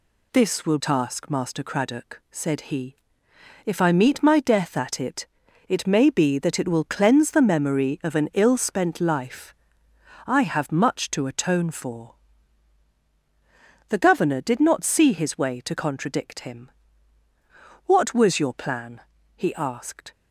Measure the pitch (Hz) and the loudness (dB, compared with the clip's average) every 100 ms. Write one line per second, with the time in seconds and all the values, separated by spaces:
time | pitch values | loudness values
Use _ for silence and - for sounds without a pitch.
0 | _ _ _ 262 214 - 165 151 - 139 | _ _ _ 2 2 -2 -2 -2 0 -2
1 | 123 - - 143 123 - 135 147 127 120 | -2 -10 -6 -6 -6 -10 -8 -6 -6 -8
2 | _ - _ - 170 147 - 139 127 _ | _ -20 _ -10 -6 -6 -6 -8 -8 _
3 | _ _ _ _ - - - 196 180 175 | _ _ _ _ -20 -12 -8 2 4 6
4 | 240 285 302 311 269 208 170 151 123 - | 4 4 4 4 2 0 0 -6 -6 -6
5 | 127 - - _ _ _ _ 185 - 196 | -8 -10 -16 _ _ _ _ -4 2 4
6 | 294 240 147 139 175 - 170 165 151 - | 4 4 2 2 -2 -2 -2 -2 -2 2
7 | 208 277 302 320 240 160 143 139 135 139 | 4 6 4 2 4 2 0 0 -2 -2
8 | 165 147 151 202 226 254 - 196 175 - | -4 -2 -2 2 2 2 -2 -2 -4 -2
9 | 170 147 127 - - _ _ _ _ _ | -2 -2 -6 -16 -20 _ _ _ _ _
10 | _ - - 262 196 156 143 160 247 - | _ -20 -2 0 0 -2 -2 2 0 0
11 | - - 135 - - 180 170 - 131 117 | -8 -6 -6 -4 -2 -2 -2 -6 -12 -12
12 | 117 _ _ _ _ _ _ _ _ _ | -18 _ _ _ _ _ _ _ _ _
13 | _ _ _ _ _ _ _ _ _ 196 | _ _ _ _ _ _ _ _ _ 2
14 | 339 381 156 131 - 233 311 - - - | 4 4 2 0 -2 2 4 2 0 4
15 | 302 170 151 - 135 123 - 160 156 135 | 4 4 -4 -2 -4 -4 -8 -4 -4 -4
16 | 143 143 - - 135 120 123 _ _ _ | -6 -6 -8 -16 -16 -16 -20 _ _ _
17 | _ _ _ _ _ _ - - - 381 | _ _ _ _ _ _ -20 -18 2 2
18 | - 233 214 - 139 - 156 123 120 117 | 2 2 2 2 -4 -4 -8 -8 -10 -20
19 | _ _ _ _ 180 - 139 120 - - | _ _ _ _ -6 -4 -8 -8 -16 -18
20 | - _ _ | -20 _ _